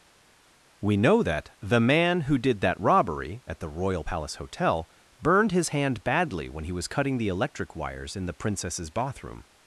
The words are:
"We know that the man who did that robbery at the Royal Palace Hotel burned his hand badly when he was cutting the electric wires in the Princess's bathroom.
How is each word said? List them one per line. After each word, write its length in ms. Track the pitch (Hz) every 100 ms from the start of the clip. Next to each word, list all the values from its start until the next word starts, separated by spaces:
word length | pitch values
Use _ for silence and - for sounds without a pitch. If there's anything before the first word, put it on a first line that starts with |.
| _ _ _ _ _ _ _ _
"We 140 | 104
know 280 | 104 123 226
that 300 | 95 76 - _
the 200 | 98 117
man 420 | 117 156 175 180
who 160 | 135 139
did 240 | 131 104
that 180 | 95 85
robbery 600 | 110 190 117 71 67 113 -
at 120 | 85
the 100 | 80
Royal 340 | 76 95 90
Palace 340 | 76 85 73
Hotel 540 | - 69 - 175 85 82 _ _ _
burned 320 | 143 190 220
his 160 | 175 160
hand 340 | 147 139 117
badly 460 | - 151 170 90 65
when 160 | 73
he 80 | 80
was 140 | 87
cutting 340 | - - 139 127
the 100 | 104
electric 480 | 90 143 - 90 82
wires 400 | 69 67 69 101
in 80 |
the 80 | 90
Princess's 560 | - 110 98 90 - 80
bathroom. 560 | 110 135 - 62 58 - _